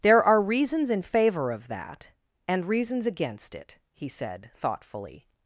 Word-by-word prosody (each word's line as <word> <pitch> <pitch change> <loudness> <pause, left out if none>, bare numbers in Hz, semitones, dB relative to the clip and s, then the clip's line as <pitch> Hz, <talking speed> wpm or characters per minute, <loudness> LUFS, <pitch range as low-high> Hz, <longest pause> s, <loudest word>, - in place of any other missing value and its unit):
"There 220 +2 +8
are 215 0 +7
reasons 280 +7 +2
in 215 -4 0
favor 185 - +1
of 115 0 -10
that, 115 - -12 0.3
and 180 0 -1
reasons 235 +4 0
against 125 - -3
it," - - -15
he - - -11
said, 95 +5 -5
thoughtfully. - - -8
215 Hz, 155 wpm, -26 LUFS, -, 0.3 s, There